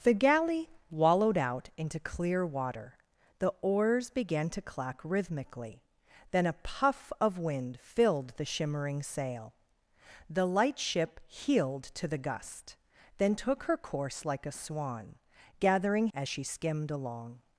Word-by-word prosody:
The 240 - +8
galley 320 +7 +5 0.2
wallowed 175 +6 +6
out 125 -6 -1
into 160 0 -5
clear 175 +3 -1
water, 130 -9 -5 0.4
the 185 - +1
oars 220 +6 +3
began 170 -11 -1
to 200 +4 -6
clack 130 -7 -7
rhythmically; 145 - -4 0.5
then 180 -1 +4
a 165 - -2
puff 275 +2 0
of 215 -4 +3
wind 135 -7 -3
filled 185 - +3
the 150 - -3
shimmering 145 0 -2
sail, 125 -6 -6 0.7
the 185 +3 +1
light 220 +10 +3
ship 165 - 0
heeled 140 - +1
to 175 - -4
the 155 -1 -2
gust, 130 - -8 0.4
then 200 +1 +4
took 265 +6 -1
her 335 -1 +2
course 140 - -6
like 145 -1 -3
a 145 - -7
swan, 140 -8 -7 0.4
gathering 200 +3 +4
as 140 -1 -4
she 135 +1 -4
skimmed 155 +1 -3
along. 120 -3 -7
160 Hz, 140 wpm, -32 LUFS, 140-205 Hz, 0.7 s, The